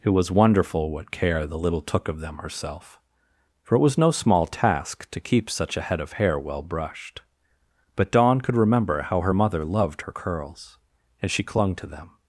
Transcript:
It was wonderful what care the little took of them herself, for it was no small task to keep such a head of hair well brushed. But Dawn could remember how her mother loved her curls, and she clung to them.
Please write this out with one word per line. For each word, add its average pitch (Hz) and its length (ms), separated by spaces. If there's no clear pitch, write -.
It 107 60
was 95 220
wonderful 95 580
what 76 220
care 82 340
the 80 140
little 82 220
took - 260
of 78 140
them 78 180
herself, - 600
for - 140
it 131 60
was 147 180
no 160 100
small 92 380
task - 640
to - 80
keep 117 280
such - 300
a 90 40
head 85 200
of 73 120
hair 87 260
well 71 240
brushed. 82 580
But 98 160
Dawn 123 300
could 123 160
remember 107 460
how 90 180
her 92 140
mother 92 320
loved 87 360
her - 120
curls, - 680
and - 80
she - 140
clung 98 320
to - 100
them. 73 280